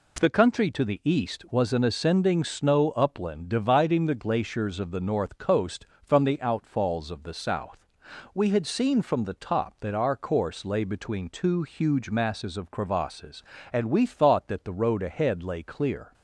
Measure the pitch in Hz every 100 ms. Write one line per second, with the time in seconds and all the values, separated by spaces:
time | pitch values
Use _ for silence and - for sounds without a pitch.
0 | _ - 165 - 240 - 196 - 113 101
1 | 143 170 90 - - 120 117 123 120 -
2 | 156 185 190 175 156 - 143 143 151 117
3 | 139 - 85 78 87 113 104 131 160 170
4 | 160 123 107 117 110 120 104 90 92 92
5 | 92 107 95 - - 170 90 - - _
6 | _ 143 139 143 123 113 _ 117 95 82
7 | 76 80 73 - - 90 - - _ _
8 | - - - 185 208 202 160 - 262 262
9 | - 135 95 95 - 170 - _ 107 104
10 | 127 139 - 147 85 - 95 107 98 101
11 | - 101 90 - 180 175 156 - 156 143
12 | - 110 113 104 101 90 90 - 98 92
13 | 71 - 76 - - - - 123 113 175
14 | 247 - 147 107 - 98 - 90 117 110
15 | 90 - 147 90 90 85 - - 147 107
16 | - _